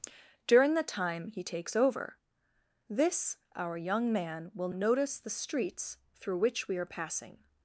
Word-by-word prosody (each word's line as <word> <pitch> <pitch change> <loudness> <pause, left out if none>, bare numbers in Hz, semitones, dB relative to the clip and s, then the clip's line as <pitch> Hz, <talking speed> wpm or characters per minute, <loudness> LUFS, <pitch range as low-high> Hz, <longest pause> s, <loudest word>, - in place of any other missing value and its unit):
During 260 +5 +9
the 320 0 +3
time 175 - -3
he 210 -4 -8
takes 170 +3 -6
over 255 +2 +2 0.7
this 300 - +2 0.2
our 170 -1 -4
young 205 +8 0
man 165 -5 -3
will 180 -1 -3
notice 245 +8 +2
the - - -11
streets - - -3 0.2
through 185 -3 -4
which 235 +1 +1
we 190 - -2
are 175 0 -3
passing." 160 - -6
200 Hz, 150 wpm, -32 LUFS, 175-240 Hz, 0.7 s, During